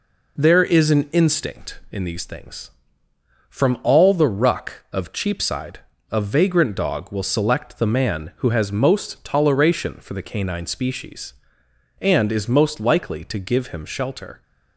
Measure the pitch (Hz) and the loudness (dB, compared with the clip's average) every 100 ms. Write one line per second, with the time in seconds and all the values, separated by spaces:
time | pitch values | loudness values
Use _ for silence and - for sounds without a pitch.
0 | _ _ _ - 151 175 180 165 156 147 | _ _ _ 0 4 4 6 4 6 2
1 | - 170 160 - - - - - - 101 | 4 2 2 2 -8 -10 -16 -16 -10 -6
2 | 87 85 - 80 - - - _ _ _ | -4 -6 -10 -12 -14 -16 -18 _ _ _
3 | _ _ _ _ _ - 131 123 - 143 | _ _ _ _ _ 0 0 2 4 6
4 | 190 185 143 98 123 - - - _ 98 | 6 4 2 4 2 0 -8 -16 _ -6
5 | 90 - 104 104 - 71 78 - _ _ | -6 -4 -4 -2 -4 -6 -8 -16 _ _
6 | _ 110 104 135 190 175 131 92 78 73 | _ -4 0 2 2 2 0 0 -2 -4
7 | 85 101 95 - 104 127 - - 107 123 | -6 -6 -4 -2 0 -2 -4 -2 0 2
8 | 127 78 78 _ 123 117 101 101 139 202 | 0 -2 -8 _ 0 0 0 2 2 2
9 | - - - 147 151 135 156 170 - - | -2 -14 -4 0 2 4 2 2 -6 -10
10 | - 95 - 107 95 87 85 - 127 123 | -10 -10 -6 -4 -4 -4 -8 -6 -6 -6
11 | - - - - _ _ _ _ _ _ | -12 -16 -16 -18 _ _ _ _ _ _
12 | 190 160 107 110 101 131 151 - 110 170 | 0 2 2 0 2 2 2 0 0 0
13 | - 156 - 107 92 123 123 82 76 - | -2 -10 -6 -8 -2 -2 -2 -10 -10 -8
14 | 131 - 92 - _ _ _ | -8 -8 -16 -18 _ _ _